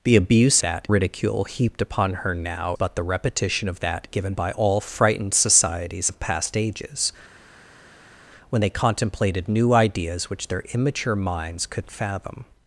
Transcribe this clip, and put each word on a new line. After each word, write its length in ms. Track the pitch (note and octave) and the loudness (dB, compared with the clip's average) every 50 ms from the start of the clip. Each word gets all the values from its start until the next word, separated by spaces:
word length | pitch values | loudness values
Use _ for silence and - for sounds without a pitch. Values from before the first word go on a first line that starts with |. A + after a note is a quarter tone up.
| _ | _
The 120 | C3 A#2+ | 8 6
abuse 480 | G#2 F2+ - A#2+ A2+ A#2+ C#3 C3+ - | 6 8 6 6 6 6 6 4 2
that 300 | - F2 E2+ E2+ - - | 2 0 -4 -4 0 2
ridicule 540 | G#2 G2+ F#2+ F#2 - - - G#2 G#2 G#2 | 2 2 2 0 -2 -2 -2 -2 0 -2
heaped 380 | G2 - - - B2 A2+ - - | -4 -4 -2 -2 -2 -2 0 -2
upon 320 | G#2 - - - G2+ F#2+ | -6 -4 0 -2 0 0
her 220 | F#2 F2 - G2 F2+ | -2 -4 -4 -4 -4
now 420 | F2 E2+ F2 E2+ E2+ F2 F2+ F2+ | -4 -4 -6 -6 -6 -4 -6 -2
but 220 | - F#2+ F2+ - | -2 -4 -2 -2
the 80 | F2+ F2 | -4 -2
repetition 640 | F2 F#2 F#2 - B2+ - - G2+ F#2 - - A2+ | -2 -4 -2 -2 -2 -2 0 -2 -2 -2 -2 -2
of 100 | A2+ G2 - | -4 -4 -4
that 300 | - E2+ E2+ - - - | -4 -4 -4 -4 -8 -6
given 240 | - G#2+ F#2+ F#2+ F#2+ | -6 -4 -4 -2 -4
by 160 | - F2 F#2 | -2 -4 -4
all 280 | - - A2 G2+ G2 G#2+ | -2 0 2 2 2 0
frightened 560 | - - - - A#2 A2 G#2+ - G#2 G2 - | -2 -6 0 2 2 2 2 0 -2 0 0
societies 720 | - - A2 - - - E2+ E2+ F2 F2 F2 F#2 F#2 F#2 | 0 2 4 4 4 4 2 -2 -4 -6 -8 -6 -4 -4
of 140 | - - _ | -6 -6 _
past 360 | - - F2 E2+ - - - | -4 -4 -2 -2 -4 -2 -2
ages, 540 | A2 A2 A2 G2+ - - - D3 - - - - - - - - - - - - - - - - - - - - - - - - - - - - - - _ | -2 -2 -2 -4 -6 -12 -12 -6 -4 -4 -4 -6 -10 -20 -20 -20 -20 -20 -20 -20 -20 -20 -20 -20 -20 -20 -20 -20 -20 -20 -20 -20 -20 -20 -20 -20 -20 -10 _
when 140 | - A2+ | 0 0
they 80 | G#2 F#2+ | 0 0
contemplated 760 | - - - A#2 G#2+ - B2 G#2 - - G#2+ G2 F2+ F#2+ F2+ | 0 0 0 0 0 0 -2 -4 -2 0 -2 0 0 -2 -2
new 280 | - G#2+ A2 A#2 A#2+ A#2+ | 0 2 2 4 6 6
ideas 560 | A#2 A2+ G#2+ - G2 E2+ E2 F2 F2+ - - | 6 6 4 2 -2 -4 -4 -6 -6 -6 -8
which 180 | G2 - - - | -8 -10 -6 -6
their 160 | F#2 - - - | -6 -6 -6 -4
immature 440 | - A#2 C3 C#3+ C#3 - - B2+ G#2+ | -4 0 0 0 -2 -2 -2 -2 0
minds 500 | G2+ F#2+ F2+ F2 E2 D#2+ E2 E2 E2+ - | 0 0 0 -2 -2 -4 -6 -6 -8 -8
could 240 | - - - - - | -6 -6 -8 -8 -8
fathom. 560 | - - A2+ G2+ G2 - - - - - A#2+ _ _ _ _ | -8 -6 -4 -4 -4 -6 -8 -10 -12 -12 -16 _ _ _ _